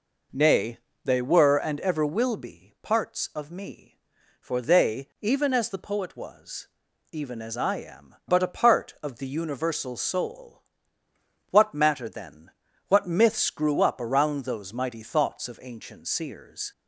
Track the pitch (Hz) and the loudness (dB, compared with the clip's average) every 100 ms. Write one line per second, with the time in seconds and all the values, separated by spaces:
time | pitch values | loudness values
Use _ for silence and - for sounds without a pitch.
0 | _ _ _ 135 151 120 110 113 _ _ | _ _ _ 2 4 4 0 -10 _ _
1 | - 127 123 175 143 143 156 147 190 156 | -2 0 4 6 6 4 0 -2 -2 0
2 | 151 175 254 190 120 85 92 _ - 220 | 0 0 -2 -2 -8 -14 -20 _ -2 -2
3 | 165 - - 151 147 175 196 98 90 _ | -2 -8 -8 -8 -10 -12 -12 -14 -20 _
4 | _ _ _ _ - 123 120 180 127 113 | _ _ _ _ -6 -4 4 4 4 -2
5 | 135 _ 208 262 277 254 220 185 - 208 | -10 _ -2 0 2 0 -2 -8 -6 -4
6 | 185 - 90 71 80 - - _ _ _ | -4 -8 -12 -12 -14 -14 -14 _ _ _
7 | _ 156 135 117 113 113 151 185 - 67 | _ -8 -6 -6 -8 -4 -2 -4 -8 -18
8 | 71 _ - 180 180 - 233 147 - - | -20 _ 0 2 2 4 6 6 2 -10
9 | 147 120 131 147 165 131 165 151 131 120 | -10 -6 -6 -4 -4 -2 -2 -2 -6 -6
10 | - 185 151 - 64 _ _ _ _ _ | -4 -2 -4 -6 -18 _ _ _ _ _
11 | _ _ _ _ _ 190 208 147 151 139 | _ _ _ _ _ 4 4 2 0 0
12 | 117 107 85 78 82 _ _ _ _ 196 | -8 -10 -14 -18 -20 _ _ _ _ 0
13 | 190 175 226 - - - 151 147 180 - | 2 4 4 4 -6 0 0 2 0 0
14 | 117 135 151 147 127 113 92 117 127 117 | 0 2 2 -2 -4 -6 -6 -4 -4 -6
15 | 107 156 135 - - 113 127 113 - 95 | -2 0 0 -2 -12 -12 -12 -12 -14 -14
16 | - - 156 87 67 - - _ | -8 -6 -6 -10 -16 -12 -12 _